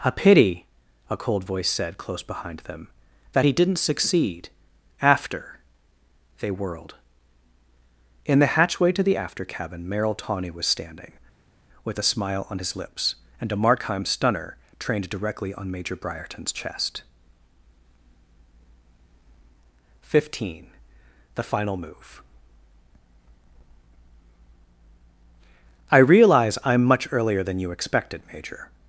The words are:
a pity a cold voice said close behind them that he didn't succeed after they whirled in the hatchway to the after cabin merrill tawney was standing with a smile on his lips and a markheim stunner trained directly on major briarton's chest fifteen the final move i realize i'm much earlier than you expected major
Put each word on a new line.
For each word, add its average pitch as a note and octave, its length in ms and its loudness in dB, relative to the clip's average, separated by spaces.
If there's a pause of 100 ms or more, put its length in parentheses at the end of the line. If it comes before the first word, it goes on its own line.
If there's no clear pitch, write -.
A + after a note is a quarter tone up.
a C3 80 2
pity B2+ 540 6 (460)
a G#2 60 -4
cold G#2 260 -2
voice F#2+ 260 -4
said E2+ 300 -6
close - 240 -8
behind E2+ 380 -10
them E2 260 -14 (460)
that C3+ 120 4
he C#3+ 80 6
didn't F3 280 2
succeed A#2 680 0 (540)
after - 580 2 (800)
they G#2 120 -2
whirled F2 440 -6 (1300)
in C#3+ 140 4
the C#3+ 160 4
hatchway F3 380 4
to F#3 100 0
the F#3+ 140 2
after F#2+ 260 -8
cabin F2 460 -10
merrill G#2 260 -2
tawney F#2 360 -6
was E2+ 140 -8
standing - 520 -8 (640)
with G#2+ 160 -6
a G2+ 40 -4
smile G2 460 -2
on F#2+ 100 -8
his F#2 200 -8
lips - 380 -8 (260)
and G#2+ 120 -4
a G2+ 40 -2
markheim G#2+ 480 0
stunner F2+ 520 -2 (240)
trained G2+ 280 -4
directly G2 460 -6
on F#2+ 160 -8
major F2+ 240 -6
briarton's E2+ 560 -8
chest - 520 -8 (3000)
fifteen - 720 -2 (640)
the A#2 80 -4
final G#2 320 -2
move - 480 -14 (3750)
i C#3 60 8
realize C#3 680 8
i'm B2 180 4
much B2+ 300 2
earlier A2 320 0
than F#2 160 -2
you F2+ 100 -4
expected - 600 -4
major - 400 -14 (160)